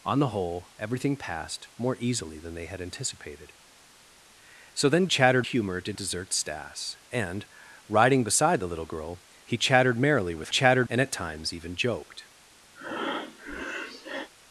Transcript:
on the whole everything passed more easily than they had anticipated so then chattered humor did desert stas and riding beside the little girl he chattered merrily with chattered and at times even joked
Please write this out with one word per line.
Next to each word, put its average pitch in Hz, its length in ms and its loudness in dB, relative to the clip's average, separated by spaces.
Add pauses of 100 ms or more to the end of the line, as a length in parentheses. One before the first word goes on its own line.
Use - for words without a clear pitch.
on 117 160 0
the 143 100 4
whole 90 500 -4
everything 127 360 -2
passed 82 520 -8 (100)
more 123 220 0
easily 104 400 -4
than 82 160 -10
they 85 100 -8
had 90 160 -10
anticipated 80 720 -10 (1200)
so - 160 2
then 170 180 4
chattered 127 380 6
humor 101 380 -2
did 95 180 -6
desert 92 380 -6
stas - 640 -8 (140)
and 104 340 -4 (420)
riding 123 360 6
beside 151 360 4
the 92 80 -2
little 82 200 -6
girl 82 360 -8 (220)
he 117 140 -2
chattered 127 380 6
merrily 117 380 2
with 78 160 -10
chattered 127 380 6
and 117 100 2
at 135 120 0
times 80 420 -6
even 85 220 -10
joked - 540 -4 (2250)